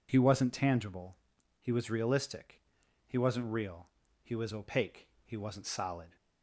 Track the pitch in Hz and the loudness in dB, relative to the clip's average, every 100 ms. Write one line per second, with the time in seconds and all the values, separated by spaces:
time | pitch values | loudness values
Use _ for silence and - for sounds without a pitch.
0 | - 131 127 135 123 - 139 123 104 90 | 4 6 6 6 2 2 2 2 0 -10
1 | 92 - _ _ _ _ - 120 117 113 | -14 -18 _ _ _ _ -2 -2 0 -2
2 | 113 139 - 85 - - _ _ _ _ | 2 0 -2 -12 -16 -20 _ _ _ _
3 | _ 127 127 120 117 113 101 85 87 _ | _ 0 2 0 -2 -2 -4 -8 -18 _
4 | _ _ _ 117 113 107 101 139 95 - | _ _ _ -6 -4 -8 -2 -2 -2 -8
5 | _ _ _ 110 104 101 - - 95 85 | _ _ _ -8 -8 -10 -10 -6 -6 -6
6 | 82 _ _ _ | -12 _ _ _